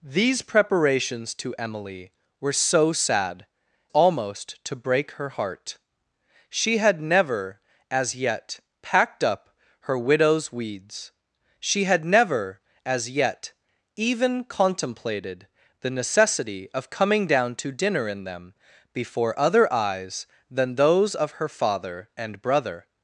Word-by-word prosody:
These 215 - +2
preparations 140 - +2
to 125 - -7
Emily 100 -5 -9 0.3
were 140 +1 -2
so 155 +3 +4
sad 165 - 0 0.4
almost 150 - +1
to 140 - -6
break 130 +3 -1
her 140 -2 -8
heart. - - -7 0.7
She 225 +1 +1
had 210 -7 +3
never 155 - +1 0.3
as 130 -2 0
yet 130 +1 -4 0.2
packed - - +2
up - - -2 0.3
her 130 -2 -3
widow's 155 +3 +3
weeds. 105 -4 -10 0.5
She 200 -1 +1
had 180 -4 +2
never 165 - +3 0.3
as 125 -2 -2
yet 145 +2 -1 0.5
even 250 +2 0
contemplated 115 - -3 0.3
the 130 - -4
necessity 125 - +1
of 130 -1 -6
coming 200 0 +2
down 120 -6 +2
to 140 +2 -6
dinner 190 - -1
in 100 -1 -7
them 90 -1 -13 0.4
before 120 -1 -3
other 220 +11 +5
eyes 95 -2 -3 0.2
than 125 -1 -2
those 175 +9 +4
of 150 -1 -2
her 155 -1 -5
father 95 -4 -4
and 110 -4 -9
brother. 125 -8 -1
130 Hz, 125 wpm, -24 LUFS, 110-180 Hz, 0.7 s, other